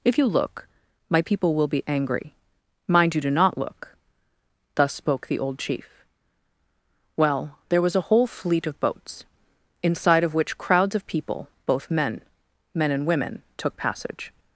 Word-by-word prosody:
If 245 0 +3
you 290 - +5
look, 240 - -1 0.4
my 165 -1 +5
people 180 -2 +1
will 155 -1 +2
be 140 -1 -1
angry. 140 0 -2 0.5
Mind 175 -2 +6
you 155 - 0
do 140 - -1
not 180 +7 +4
look." - - -8 0.8
Thus 140 -1 +3
spoke 140 -4 -2
the - - -1
old 135 0 -4
chief. - - -6 1.1
Well, 150 -1 +1
there 175 0 +4
was 180 0 +1
a 190 - 0
whole 230 +3 +6
fleet 170 -8 -2
of 155 -2 -5
boats, - - -4 0.6
inside 170 -1 +4
of 165 -2 0
which 160 -1 0
crowds 190 +3 +3
of 210 - -2
people, 155 -2 -5 0.2
both - - 0
men - - 0 0.5
men 155 -2 +1
and 140 0 -1
women, 165 -4 -1
took - - -4
passage. - - -5
165 Hz, 160 wpm, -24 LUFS, 145-180 Hz, 1.1 s, Mind